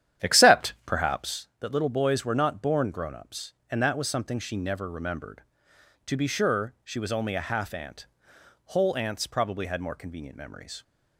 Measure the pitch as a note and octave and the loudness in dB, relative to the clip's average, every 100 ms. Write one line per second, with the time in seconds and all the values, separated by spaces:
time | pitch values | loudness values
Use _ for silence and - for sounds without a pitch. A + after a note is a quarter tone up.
0 | _ _ - - A#3+ - - - - E2+ | _ _ 4 10 10 10 4 -12 -4 0
1 | D#2 C#2 - - - _ A2+ C#3 D3+ B2+ | 0 -2 -6 -10 -12 _ -4 -2 0 2
2 | C3+ C3+ B2 A#2+ D3+ G2+ C#3 D3+ A#2+ F2 | 2 2 0 2 2 0 0 2 0 -2
3 | D#2+ B1 - - - _ _ A#2 C3 C#3 | -6 -8 -12 -14 -14 _ _ 0 2 0
4 | C#3 C3 G#2+ A#2+ - G#2 F#2 F#2+ F#2+ E2+ | -2 -2 -2 -6 -4 -4 -2 -2 -4 -4
5 | F2 E2 G#1 G1+ _ _ _ - - _ | -4 -4 -8 -18 _ _ _ -20 -20 _
6 | - C3 C#3 - G3+ G#2+ A2 _ - B2 | -6 -2 -2 2 2 2 0 _ -8 -4
7 | G#2 A2+ A2 F#2+ F2 A#2 G2 F2 C#2+ - | -2 0 0 -2 -2 -4 -2 -8 -10 -14
8 | - _ _ - - _ _ F3+ F#3+ C3 | -20 _ _ -20 -20 _ _ 2 2 2
9 | A2 G#2 - - A2 G2 F2+ F2+ F2+ - | -2 -4 -4 0 0 -2 -4 -2 -4 -6
10 | F2+ E2+ C#2+ - C#2 G1+ - - _ _ | -10 -10 -12 -12 -14 -14 -14 -16 _ _
11 | _ | _